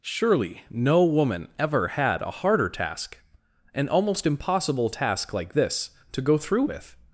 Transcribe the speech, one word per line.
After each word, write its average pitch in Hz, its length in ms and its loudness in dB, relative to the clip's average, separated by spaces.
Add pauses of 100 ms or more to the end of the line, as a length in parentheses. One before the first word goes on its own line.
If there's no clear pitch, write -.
Surely 131 680 0
no 147 340 4
woman 147 420 2 (120)
ever 139 300 0
had - 340 0
a - 80 -6
harder 180 380 2
task - 500 -8 (540)
an 143 160 -2
almost 190 360 0
impossible 147 640 0
task 107 420 -4
like 90 220 -6
this - 380 0 (200)
to 135 100 -6
go 151 160 4
through 220 260 0
with! - 320 -8 (180)